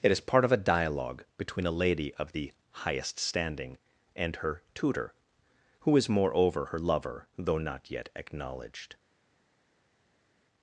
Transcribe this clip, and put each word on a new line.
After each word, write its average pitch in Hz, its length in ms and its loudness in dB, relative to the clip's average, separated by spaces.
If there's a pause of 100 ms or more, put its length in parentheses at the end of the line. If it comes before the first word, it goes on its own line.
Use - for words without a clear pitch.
It 104 60 8
is 95 100 4
part 127 240 4
of 123 80 2
a 110 120 2
dialogue 73 600 0 (120)
between - 300 -4
a 85 100 0
lady 82 360 2
of 76 180 -8
the 73 200 -6 (180)
"highest - 500 -6
standing" 71 560 -4 (400)
and 85 200 -2
her 80 260 -6 (120)
"tutor," 69 400 -4 (680)
who 151 140 2
is 131 140 6
moreover 92 640 4
her 82 80 -4
lover, 78 480 0 (100)
though 87 220 0
not 76 320 -6
yet 62 240 -8
acknowledged. 65 800 -10 (1700)